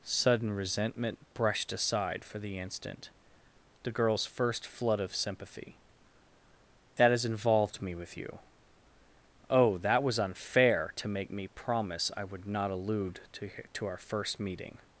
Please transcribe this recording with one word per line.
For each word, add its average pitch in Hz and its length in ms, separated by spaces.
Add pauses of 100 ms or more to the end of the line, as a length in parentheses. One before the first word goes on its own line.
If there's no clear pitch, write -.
Sudden 117 480
resentment 104 680 (140)
brushed - 380
aside 98 540
for - 140
the 101 200
instant - 500 (760)
the 123 80
girl's 110 340
first - 400
flood 110 340
of 95 160
sympathy. - 600 (1200)
"That 120 140
has 120 140
involved 110 560
me 92 140
with 85 200
you. - 260 (1080)
Oh, 123 300
that 110 240
was 120 160
unfair 98 800
to - 100
make 98 240
me 95 160
promise 104 680
I 101 80
would 95 240
not 101 220
allude 95 520 (120)
to 101 160 (240)
to - 140
our 90 100
first - 420
meeting!" 90 400 (220)